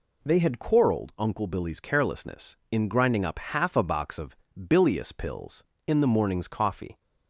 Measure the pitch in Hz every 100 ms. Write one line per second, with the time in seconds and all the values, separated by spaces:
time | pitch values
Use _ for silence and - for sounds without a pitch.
0 | _ _ 139 175 165 123 - 233 165 82
1 | - - 110 101 101 92 87 80 - 143
2 | 113 60 - - - - _ 113 107 117
3 | 127 113 90 - - 147 175 127 85 76
4 | 76 - 73 _ _ - 92 170 170 78
5 | - - 78 53 50 - _ _ - 151
6 | 139 110 104 90 85 - 104 - - -
7 | _ _